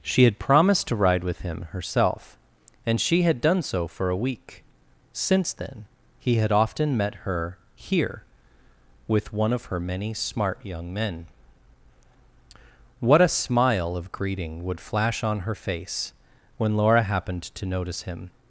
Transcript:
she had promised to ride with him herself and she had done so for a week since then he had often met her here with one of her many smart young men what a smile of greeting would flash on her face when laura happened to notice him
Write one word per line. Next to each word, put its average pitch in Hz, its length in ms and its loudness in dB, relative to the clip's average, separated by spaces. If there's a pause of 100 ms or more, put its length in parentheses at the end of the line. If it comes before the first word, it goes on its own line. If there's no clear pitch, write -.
she - 200 4
had 117 160 4
promised 170 480 4
to 123 80 -2
ride 92 280 4
with 90 180 -4
him 85 300 -6
herself - 680 -2 (460)
and 113 140 0
she 175 220 0
had 165 180 2
done 175 220 2
so 87 260 -2
for 95 220 -2
a 92 80 0
week - 460 -6 (500)
since - 400 0
then - 320 -10 (340)
he 120 160 2
had 110 160 2
often 117 460 2
met 104 260 -2
her 87 340 -4 (180)
here - 480 -2 (840)
with 110 260 0
one 107 200 2
of 123 120 -4
her 92 140 -4
many 92 340 -4
smart - 500 -4
young 87 300 -8
men 95 320 -4 (1700)
what 135 220 6
a 180 60 6
smile 117 680 0
of 87 160 -6
greeting 87 520 -4
would 90 160 -4
flash 110 440 -2
on 107 180 -2
her 107 140 -4
face - 580 -8 (440)
when 107 200 2
laura 110 260 4
happened 92 400 -4
to - 220 -10
notice 92 380 -4
him 92 280 -10 (200)